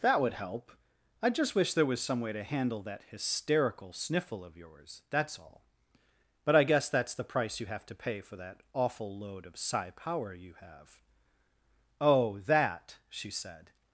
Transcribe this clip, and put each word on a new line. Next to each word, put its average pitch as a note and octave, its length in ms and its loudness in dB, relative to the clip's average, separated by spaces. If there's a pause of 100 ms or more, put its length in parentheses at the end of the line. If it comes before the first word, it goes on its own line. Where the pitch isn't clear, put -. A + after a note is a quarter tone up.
"That A#3+ 200 4
would A#2+ 120 2
help. G2+ 380 -8 (500)
I A3+ 80 4
just B3+ 260 0
wish F#3 180 2
there D#3+ 120 4
was B2+ 160 0
some B2 200 -2
way A2+ 120 -4
to G#2 100 -6
handle B2 400 -2
that G2+ 260 -10
hysterical A2+ 840 0
sniffle D3+ 500 -4
of E2+ 140 -16
yours, D#2+ 520 -20
that's D3 300 -2
all. - 240 -20 (800)
But D3+ 120 6
I D3+ 80 10
guess D3 260 4
that's B2 240 0
the B2 100 -6
price - 360 -2
you A2 80 -6
have G#2 180 -8
to G#2+ 100 -14
pay G#2 260 -6
for - 140 -14
that F#2 260 -14 (120)
awful A#2 440 -2
load G2 280 -10
of F2 120 -18
Psi F#2+ 340 -4
power C#3 420 -6
you F2+ 260 -16
have." D#2 420 -20 (1000)
"Oh, B2+ 400 6
that," G#2 580 0 (120)
she - 200 -10
said. E2 420 -12 (220)